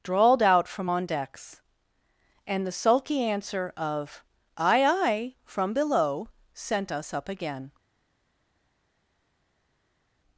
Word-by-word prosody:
drawled 220 +7 +5
out 185 -4 +6
from 190 -3 -6
on 180 +1 -1
decks, 140 -6 -7 0.8
and 195 -1 -2
the 185 - -4
sulky 255 +9 +2
answer 200 -4 -3
of 150 -2 -6 0.3
"Aye, 235 +11 +4
aye!" 255 - +1
from 195 +1 -3
below, 225 - 0 0.2
sent 200 -5 -4
us 145 +1 -6
up 145 +3 -6
again. 145 -8 -8
190 Hz, 105 wpm, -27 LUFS, 160-225 Hz, 0.8 s, out